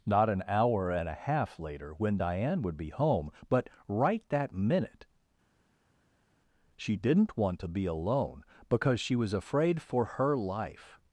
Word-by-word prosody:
Not 105 +1 +5
an 100 -3 0
hour 105 -2 +3
and 90 -2 -1
a 80 - -5
half - - -2
later, 75 -2 -10
when 105 +5 0
Diane 100 - 0
would 85 -4 -4
be 80 -1 -8
home, 75 -1 +1 0.2
but 125 -1 +2 0.2
right 190 - +2
that 145 -8 -1
minute! 100 +3 0 1.7
She 110 - -2
didn't 155 - +3
want 95 -4 0
to 95 - -7
be 95 +2 -2
alone 80 -1 -1 0.3
because 120 0 +3
she 125 - -1
was 115 -4 0
afraid 155 - +1
for 125 -4 0
her 135 +6 +1
life!" 105 -1 -6
105 Hz, 155 wpm, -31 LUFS, 90-130 Hz, 1.7 s, Not